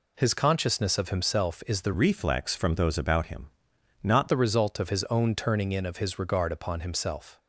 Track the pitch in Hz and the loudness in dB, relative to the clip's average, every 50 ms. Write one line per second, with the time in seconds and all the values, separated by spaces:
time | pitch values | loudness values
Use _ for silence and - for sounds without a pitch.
0 | _ _ _ - 135 117 - - - 147 165 160 - 123 - - 107 92 - - | _ _ _ 0 2 2 2 4 4 4 4 4 2 -2 0 0 0 0 0 -2
1 | 92 - 101 92 87 - - 107 95 87 - - - - 110 95 - 101 92 82 | -2 -2 -2 -2 -2 0 0 0 0 0 -2 -6 -4 -4 -4 -2 -2 -2 2 2
2 | 139 196 196 - - 80 64 64 - - - - - 85 82 90 87 82 78 85 | 2 2 2 0 0 0 0 0 -2 -6 -6 -2 0 0 2 2 2 2 2 0
3 | 67 80 80 82 80 - - - - - _ _ _ _ _ _ _ _ _ _ | 0 0 0 0 0 -4 -10 -12 -12 -16 _ _ _ _ _ _ _ _ _ _
4 | - 98 110 131 143 - 165 127 127 110 104 117 107 104 _ - 95 - 104 95 | 0 2 2 2 4 2 2 2 2 2 4 2 2 2 _ -4 -2 -2 -2 -2
5 | 101 - 117 117 117 117 107 - - 120 110 104 101 98 95 95 92 90 87 - | -2 0 0 2 2 2 0 0 0 0 0 0 0 0 -2 -2 -2 -4 -4 -4
6 | 107 95 - - 95 90 101 92 87 82 82 - - - 87 82 78 87 85 - | -6 -4 -4 -6 -4 -2 0 0 0 -2 -4 -6 -4 -6 -4 -4 -4 -6 -6 -4
7 | - 95 78 76 - - - _ _ | -4 -4 -6 -6 -12 -18 -20 _ _